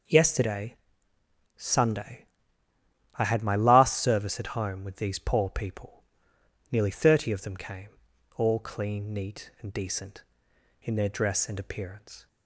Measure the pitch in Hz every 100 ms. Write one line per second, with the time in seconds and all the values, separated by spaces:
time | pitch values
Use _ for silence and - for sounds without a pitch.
0 | _ 156 165 - 113 101 110 - _ _
1 | _ _ _ _ _ _ - - 117 104
2 | - 120 _ _ _ _ _ _ _ _
3 | _ - 107 113 110 101 113 127 131 -
4 | 127 107 101 - 110 - 104 95 98 -
5 | 104 95 - 117 95 - 98 - - -
6 | _ _ _ _ _ _ _ 120 101 -
7 | 160 156 - 101 107 92 - 95 98 -
8 | _ _ _ - 113 110 - - 104 104
9 | 104 104 98 104 - _ 101 104 92 -
10 | 98 - _ _ _ _ _ _ - 107
11 | 101 - 104 95 - 101 - - 92 101
12 | - - - _